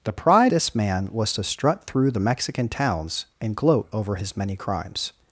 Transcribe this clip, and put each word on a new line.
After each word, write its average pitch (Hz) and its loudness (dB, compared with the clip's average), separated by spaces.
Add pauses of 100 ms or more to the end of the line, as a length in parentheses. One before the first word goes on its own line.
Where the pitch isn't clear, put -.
The 104 -4
pride 220 6
this - 0
man 98 0
was 110 -2
to 107 -4
strut - -2
through 135 2
the 120 -2
Mexican 117 0
towns 85 -4 (120)
and 107 -4
gloat 143 2
over 104 -2
his 92 -6
many 98 -2
crimes. - -6 (180)